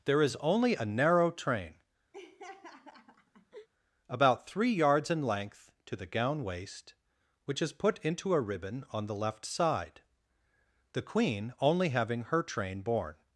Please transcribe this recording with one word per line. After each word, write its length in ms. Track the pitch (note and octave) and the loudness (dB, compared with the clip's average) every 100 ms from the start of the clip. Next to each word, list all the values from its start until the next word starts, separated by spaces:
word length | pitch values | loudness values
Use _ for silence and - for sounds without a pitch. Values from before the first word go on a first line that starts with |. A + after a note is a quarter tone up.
There 160 | - C#3+ | 2 4
is 140 | D3 A#2+ | 4 2
only 380 | D3+ G#3 B3 | 2 4 2
a 100 | A3 | 2
narrow 440 | G#2+ G#2+ D3+ F3 E3+ | 0 2 4 6 4
train, 460 | E3+ - A2+ E2 - _ _ _ G4 F4+ _ F#4 - E4 C#4 D4 B3 A#3+ A3+ _ - _ G#4+ - _ _ _ - | 0 -2 -2 -4 -14 _ _ _ -18 -18 _ -18 -16 -18 -20 -20 -20 -20 _ _ -20 _ -20 -20 _ _ _ -12
about 380 | A#2+ C3+ A#2+ - | 4 4 4 -2
three 240 | F#3 B3 | -2 0
yards 400 | G3+ D3+ D3 D3 | 4 4 4 2
in 100 | D#3+ | 0
length 520 | C3+ G2+ G2+ - - _ - | 0 0 -4 -12 -20 _ -12
to 100 | A2 | -10
the 100 | F#2 | -6
gown 380 | A2+ B2 D3+ | -2 -2 -2
waist, 500 | G#2 F2+ G2 - - _ _ _ _ _ | -6 -8 -10 -16 -20 _ _ _ _ _
which 180 | - C#3 | -8 -4
is 120 | E3 | -4
put 260 | - G3+ - | 0 -2 0
into 280 | D#3 E3 F#3+ | -4 -4 0
a 80 | E3 | 0
ribbon 440 | G#2 F#2+ F#2+ B2+ C3+ | 0 -4 -6 -8 -6
on 140 | G#2+ G#2 | -6 -4
the 80 | |
left 300 | G#2 G#2+ - | -2 -2 -4
side, 560 | - - E3 A#2+ D#2+ - _ _ _ _ _ _ _ _ _ | -12 -2 0 0 -6 -14 _ _ _ _ _ _ _ _ _
the 100 | C3 | -10
Queen 500 | - G#3+ A3 G2+ A2+ - | -2 0 0 -2 -6 0
only 300 | C#3 F3+ F3+ | 2 2 2
having 340 | B2 A2+ A#2 | 0 0 -2
her 200 | A#2 E3 | -2 -2
train 400 | E3 - F#2+ G2 | -2 -4 -4 -4
borne. 340 | G2 A2+ D#2+ D2+ _ | -2 -2 -2 -12 _